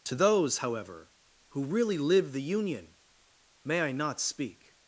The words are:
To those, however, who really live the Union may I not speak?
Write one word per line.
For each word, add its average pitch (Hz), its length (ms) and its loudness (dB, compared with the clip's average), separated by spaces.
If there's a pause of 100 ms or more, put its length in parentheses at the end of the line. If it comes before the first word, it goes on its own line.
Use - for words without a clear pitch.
To 127 100 -4
those, 175 460 4
however, 95 520 -6 (380)
who 139 160 -4
really 208 340 0
live 156 340 4
the 135 100 -4
Union 165 520 -4 (720)
may 165 160 -2
I 147 100 0
not 139 300 -4
speak? - 540 -6 (120)